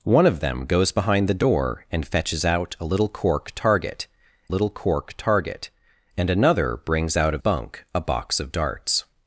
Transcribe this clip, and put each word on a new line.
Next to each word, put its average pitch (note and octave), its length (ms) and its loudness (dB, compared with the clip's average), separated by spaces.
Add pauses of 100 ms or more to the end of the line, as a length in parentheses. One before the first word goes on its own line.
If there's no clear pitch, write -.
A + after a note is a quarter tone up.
One C3+ 220 6
of G2+ 140 4
them C2 260 -4
goes F2 260 2
behind G2+ 360 2
the F#2+ 80 2
door E2+ 560 0
and D#2 160 -2
fetches D#2+ 360 -2
out F2 360 0
a E2+ 60 -6
little F#2+ 240 2
cork - 440 -2
target - 540 0 (380)
little G2+ 240 0
cork - 440 -2
target, - 540 -2 (480)
and F2 100 0
another F#2 560 2
brings D#2+ 320 0
out D#2 200 2
of D2+ 60 -8
bunk D2+ 560 -4
a F2 80 0
box - 380 -4
of C#2 140 -8
darts. - 520 -4 (220)